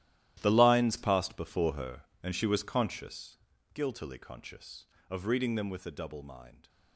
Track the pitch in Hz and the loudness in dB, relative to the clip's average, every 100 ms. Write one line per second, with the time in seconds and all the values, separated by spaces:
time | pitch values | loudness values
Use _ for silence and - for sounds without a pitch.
0 | _ _ _ - 104 110 120 120 120 - | _ _ _ -2 4 8 8 8 4 0
1 | - 95 - - 82 - 82 73 64 64 | 2 2 0 -8 -4 0 0 0 -8 -10
2 | _ _ 90 90 107 101 - 127 110 - | _ _ -6 -2 2 0 0 -2 -2 -4
3 | - - - - _ _ _ - 143 113 | -12 -14 -16 -20 _ _ _ -4 -4 -4
4 | 73 64 - 60 - - - - - _ | -10 -10 -14 -14 -14 -16 -16 -18 -20 _
5 | _ 92 98 123 123 113 101 92 87 78 | _ -6 0 0 2 0 -2 -6 -8 -8
6 | 80 76 69 64 62 58 _ _ _ | -8 -8 -12 -16 -18 -20 _ _ _